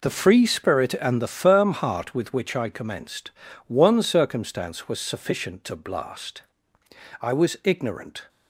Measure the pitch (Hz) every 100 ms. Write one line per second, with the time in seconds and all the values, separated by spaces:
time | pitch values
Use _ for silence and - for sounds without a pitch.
0 | 143 - 190 240 233 - - 139 127 -
1 | 135 120 117 - 180 196 202 165 135 90
2 | - 127 107 127 110 131 117 - 110 98
3 | - - - _ - - _ 120 185 233
4 | - 175 147 120 101 - 87 82 - 110
5 | - 123 - 131 - 92 - 85 78 87
6 | - - - - _ _ _ _ _ -
7 | - - 113 135 165 - 196 180 120 82
8 | - - - _